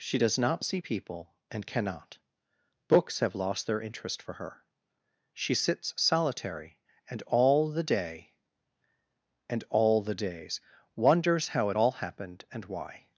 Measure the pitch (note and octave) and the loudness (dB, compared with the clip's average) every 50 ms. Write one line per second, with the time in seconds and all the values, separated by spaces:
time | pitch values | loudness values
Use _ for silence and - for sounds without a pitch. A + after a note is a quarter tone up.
0 | - - - A#2+ A#2 A2 - - A#2+ B2+ E3 - - - - F3+ - - A#2 F#2+ | -4 -2 0 2 2 2 2 2 2 0 0 -2 -4 -6 -6 -6 -4 -4 -4 -4
1 | _ - F2+ F2 E2 _ _ _ _ _ - A2 G2 - - B2+ G#2 G2 F2 D#2 | _ -8 -10 -10 -10 _ _ _ _ _ -8 -8 -6 -2 -2 -2 -2 -2 -4 -6
2 | - _ - _ _ _ _ _ _ _ _ _ _ _ _ _ _ _ - F3+ | -14 _ -20 _ _ _ _ _ _ _ _ _ _ _ _ _ _ _ 6 6
3 | - - - - - G2 - G2 F#2+ F#2+ G2 - - - A2 G#2+ A2 A2 A2+ - | 6 4 -2 0 0 0 0 -2 -2 -2 -2 -4 -2 -2 -2 -2 -4 -8 -10 -10
4 | - F#2+ - - - - F2+ - F2+ - - - _ _ _ _ _ _ _ _ | -8 -8 -8 -8 -10 -12 -10 -8 -10 -10 -10 -14 _ _ _ _ _ _ _ _
5 | _ _ _ _ _ _ _ - - - B2+ - - - E3 - - - - - | _ _ _ _ _ _ _ -8 -2 0 0 2 2 0 0 0 -4 -8 -4 0
6 | - - E3+ E3 E3 C#3+ B2 - - G2 E2 D#2+ D#2 E2 _ _ _ _ _ _ | 2 2 4 4 2 0 -2 -2 -6 -6 -8 -8 -10 -14 _ _ _ _ _ _
7 | _ - B2+ G#2+ - - - A#2+ B2+ C3+ C#3 D3+ D#3 D#3 D3+ D#3+ E3 - A#2+ G2+ | _ -10 -10 -10 -4 0 4 6 6 6 6 4 2 0 -2 -4 0 0 0 0
8 | F2+ E2 E2 E2 - _ _ _ _ _ _ _ _ _ _ _ _ _ _ _ | 0 -4 -8 -12 -16 _ _ _ _ _ _ _ _ _ _ _ _ _ _ _
9 | _ _ _ _ _ _ _ _ _ - A#2 A2+ - _ - A2 A2+ A2 A2 A2 | _ _ _ _ _ _ _ _ _ -6 -6 -6 -4 _ 2 4 4 6 4 4
10 | G2+ G#2+ G#2 F#2+ G#2+ F#2 F2 E2 E2 F2 - - _ - - - _ _ _ - | 2 -2 -4 -2 -4 -4 -4 -6 -10 -10 -12 -12 _ -20 -20 -20 _ _ _ 2
11 | A2 C3 D#3+ F3 E3 F3 E3+ E3 - - - C#3 G#2+ G#2 G2 G#2+ A2+ B2 B2 - | 4 6 6 6 4 2 0 0 -2 -2 0 0 0 2 2 4 2 2 2 -2
12 | - F2 - - G2 F2+ F2+ - - _ - A#2 F#2+ F#2 F#2+ F2 D2 D#2 - - | -8 -8 -8 -10 -12 -12 -12 -16 -18 _ -10 -10 -8 -6 -8 -8 -8 -8 -12 -18
13 | _ _ _ | _ _ _